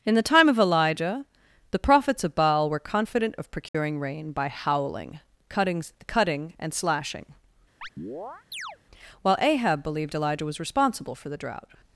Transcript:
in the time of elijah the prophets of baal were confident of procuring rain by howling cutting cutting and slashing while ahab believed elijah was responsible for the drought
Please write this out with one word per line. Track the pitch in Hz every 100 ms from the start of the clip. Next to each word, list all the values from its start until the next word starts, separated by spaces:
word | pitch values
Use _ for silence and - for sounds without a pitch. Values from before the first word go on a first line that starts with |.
in | -
the | 220
time | 220 320 311
of | 226
elijah | 190 165 156 160 165 247 285 _ _ _ _
the | 190
prophets | - 277 269 -
of | 170
baal | - 156 151 151
were | 151
confident | - 214 220 240 220 -
of | -
procuring | - - 156 151 147
rain | 139 151 156
by | 143 143
howling | - 151 143 139 90 - 151 _ _ _
cutting | - 190 170 - _ -
cutting | 233 190 143 156 -
and | 160
slashing | - 175 151 - - - - _ _ _ _ - - 85 247 226 359 508 - - 679 _ - - -
while | 196 190
ahab | 277 294 233 151
believed | 151 151 156
elijah | 156 147 151 151
was | 151
responsible | 165 - 269 - -
for | 127 147
the | 147
drought | 131 - - - _